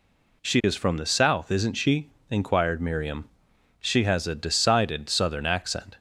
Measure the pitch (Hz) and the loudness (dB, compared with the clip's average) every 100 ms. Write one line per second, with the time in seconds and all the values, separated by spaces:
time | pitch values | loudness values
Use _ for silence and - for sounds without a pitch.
0 | _ _ _ _ - 127 104 - 95 80 | _ _ _ _ 0 2 2 2 0 0
1 | 78 - 135 101 - 95 110 104 - 147 | -2 2 2 2 -2 -2 0 0 0 0
2 | 147 _ _ 107 92 92 85 82 87 80 | -4 _ _ -4 2 2 2 0 -2 -2
3 | 76 73 - _ _ _ _ _ - 127 | -4 -6 -10 _ _ _ _ _ -2 0
4 | 101 90 85 78 80 - - 117 98 73 | 2 0 -2 -6 -2 0 4 4 2 -4
5 | 73 - 90 76 78 90 - - - - | -4 -2 0 -2 -2 -2 -2 -8 -10 -20